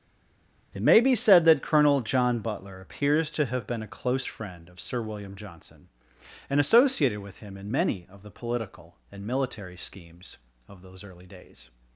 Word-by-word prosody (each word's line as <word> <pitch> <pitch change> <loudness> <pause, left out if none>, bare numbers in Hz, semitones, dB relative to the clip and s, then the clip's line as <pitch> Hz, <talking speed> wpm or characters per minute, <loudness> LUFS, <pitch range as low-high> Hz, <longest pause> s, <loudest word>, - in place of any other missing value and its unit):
It - - -8
may 225 - +7
be 260 +2 +3
said 200 -8 +6
that 160 -4 +6
Colonel 150 -3 +3
John 125 0 0
Butler 100 -4 -7
appears 150 +9 0
to 150 - 0
have 125 -3 -5
been 115 -2 -4
a 110 - -13
close 130 +1 -2
friend 90 -8 -9
of 90 0 -20
Sir 125 +6 -4
William 105 -3 -8
Johnson, 95 -5 -15 0.6
and 140 +1 +3
associated 150 - +4
with 100 -1 -12
him 100 -3 -12
in 100 +3 -8
many 100 -8 -1
of 100 0 -18
the 105 - -13
political 105 -9 -7 0.2
and 100 0 -10
military 110 -7 -4
schemes 85 -3 -10 0.3
of 95 -2 -16
those 95 +1 -14
early 90 -2 -15
days. 60 - -15
110 Hz, 175 wpm, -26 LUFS, 95-135 Hz, 0.6 s, may